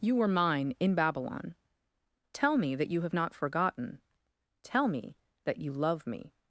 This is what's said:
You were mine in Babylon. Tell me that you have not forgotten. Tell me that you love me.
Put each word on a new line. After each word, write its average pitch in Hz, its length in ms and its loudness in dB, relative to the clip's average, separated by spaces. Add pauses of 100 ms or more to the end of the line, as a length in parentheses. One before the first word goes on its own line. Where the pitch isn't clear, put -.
You 240 120 2
were 233 120 4
mine 165 520 2
in 190 160 4
Babylon. 160 580 -2 (800)
Tell 294 240 2
me 143 180 2
that 147 140 -2
you 170 120 0
have 165 120 -2
not 165 220 -2
forgotten. 156 640 -2 (640)
Tell 269 240 0
me 143 280 -4 (280)
that - 180 -4
you 147 100 -4
love 151 360 -2
me. 120 260 -10 (160)